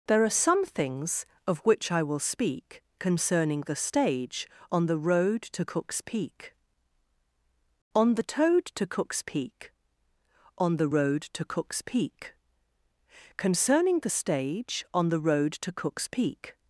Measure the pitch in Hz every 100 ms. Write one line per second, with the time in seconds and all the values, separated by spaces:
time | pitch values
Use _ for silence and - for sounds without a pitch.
0 | - 220 220 - - 381 370 - 139 131
1 | 165 - - _ - 165 226 - - 170
2 | 147 147 - - 214 131 _ - _ _
3 | 185 175 - 175 156 147 143 151 - 285
4 | 247 131 123 - - - - 175 170 160
5 | 160 175 190 220 - - 170 170 - -
6 | - 226 147 _ - _ _ _ _ _
7 | _ _ _ _ _ _ _ _ _ 220
8 | 226 226 - - 320 349 - - 185 -
9 | - - - 156 127 _ - _ _ _
10 | _ _ _ _ _ - 175 165 156 147
11 | 139 147 - - 160 - - - - 254
12 | 147 _ - _ _ _ _ _ _ _
13 | _ - - - 196 180 - 294 370 349
14 | 196 - - 143 131 185 - - - 180
15 | 170 165 156 147 147 - - 175 156 -
16 | - - 185 - - -